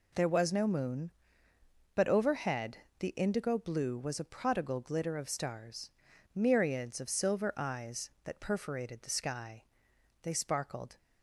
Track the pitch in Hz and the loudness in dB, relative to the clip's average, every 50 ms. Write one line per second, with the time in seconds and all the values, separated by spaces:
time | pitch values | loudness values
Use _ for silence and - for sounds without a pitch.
0 | _ _ _ 175 175 170 165 175 175 160 185 202 214 214 190 147 131 127 127 135 | _ _ _ 2 2 4 6 4 4 4 2 2 2 4 2 2 0 0 -2 -4
1 | 160 170 _ _ _ _ _ _ _ _ _ _ - _ _ - _ _ _ - | -6 -8 _ _ _ _ _ _ _ _ _ _ -20 _ _ -20 _ _ _ 2
2 | 190 - - 208 220 285 302 - - 196 143 120 110 110 123 - - _ _ _ | 4 6 6 6 6 4 2 2 0 0 0 0 -2 -4 -8 -12 -20 _ _ _
3 | - 185 - - 185 196 196 - - 240 233 226 - 170 160 156 139 127 123 120 | -4 -4 0 2 2 2 2 2 2 2 0 0 -2 -2 0 0 0 0 -2 -2
4 | 127 147 147 - 156 _ - - - 262 247 196 156 135 131 127 123 - 147 160 | -4 -4 -4 -4 -6 _ -10 -2 0 0 0 0 0 -2 -4 -4 -4 -2 -2 0
5 | 156 165 160 151 139 - - - 156 135 113 110 110 117 110 - - - _ _ | 0 0 -4 -4 -6 -6 -4 -4 -4 -4 -4 -8 -12 -12 -12 -12 -14 -14 _ _
6 | _ - - - _ _ _ 185 214 247 254 233 185 151 135 127 123 120 - - | _ -20 -20 -20 _ _ _ 2 4 6 6 6 6 2 2 -2 -2 -4 -6 -10
7 | 135 - - - - 190 202 196 208 202 - - 143 139 127 123 117 117 120 - | -6 -4 -2 0 2 2 2 2 0 -2 -2 -2 -4 -4 -4 -6 -8 -8 -8 -8
8 | - - _ _ _ 151 - _ - - 208 196 - - 143 127 123 117 120 113 | -10 -10 _ _ _ -12 -10 _ -4 -4 -2 -2 -2 -6 -6 -6 -6 -8 -10 -12
9 | - - - - - 143 127 120 117 113 110 110 _ _ _ _ _ _ _ _ | -8 -6 -6 -4 -2 -4 -6 -6 -8 -12 -14 -18 _ _ _ _ _ _ _ _
10 | _ _ _ _ - 165 165 - - - 156 143 139 - - 123 123 120 - _ | _ _ _ _ -6 -4 -2 -2 0 0 0 0 0 -4 -8 -8 -8 -10 -12 _
11 | _ _ _ _ | _ _ _ _